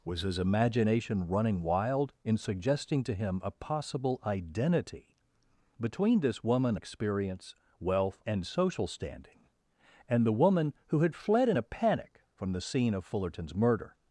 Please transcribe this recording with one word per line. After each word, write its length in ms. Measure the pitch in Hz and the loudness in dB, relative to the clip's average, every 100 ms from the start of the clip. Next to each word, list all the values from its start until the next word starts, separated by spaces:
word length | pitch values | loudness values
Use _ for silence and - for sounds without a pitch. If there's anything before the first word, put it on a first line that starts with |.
Was 180 | - 87 | -6 -4
his 180 | 95 90 | -2 0
imagination 880 | 92 104 117 113 107 113 - 104 85 | 0 2 2 2 2 2 0 -4 0
running 340 | 98 113 95 | 0 2 0
wild 520 | 82 90 113 135 143 _ | 0 0 0 -2 -4 _
in 140 | 110 110 | -2 -2
suggesting 640 | - 95 107 143 - 143 | 0 -2 0 -2 0 -2
to 100 | 127 | -2
him 260 | 95 101 92 | -4 -2 -2
a 80 | 98 | -6
possible 680 | - - 151 - 113 131 127 | -10 -6 -6 -4 -4 -2 -2
identity 920 | 107 98 85 78 151 165 - - - _ _ _ _ _ _ - | -2 -4 -4 -2 2 2 -2 -14 -18 _ _ _ _ _ _ -6
between 400 | 110 - 208 233 | -6 0 2 4
this 240 | 139 107 | 2 0
woman 340 | 113 127 127 | 0 2 2
experience, 800 | 95 - - 107 101 98 92 - - _ _ | 0 -6 -6 -2 0 -2 -6 -12 -20 _ _
wealth, 400 | 85 95 95 - - | 0 2 0 -4 -4
and 200 | 104 85 | -2 -2
social 400 | - 185 - 92 | -2 -2 -2 -6
standing, 540 | - 80 - - _ _ _ _ _ _ - - | -6 -10 -10 -18 _ _ _ _ _ _ -20 0
and 180 | 120 117 | 2 4
the 60 | |
woman 420 | 110 180 180 156 - _ | 4 4 4 0 -4 _
who 120 | 151 | 2
had 140 | 170 | 2
fled 340 | - - 220 254 | 0 0 2 4
in 100 | 165 | 2
a 60 | |
panic 600 | - - 220 151 - _ _ | -2 0 0 0 -4 _ _
from 180 | _ 95 | _ -4
the 80 | 90 | -4
scene 340 | - 139 120 | -2 0 2
of 100 | 98 | 0
Fullerton's 500 | - 107 90 80 80 | -2 -4 -4 -6 -6
murder? 420 | 85 120 107 - _ _ | 2 2 2 -2 _ _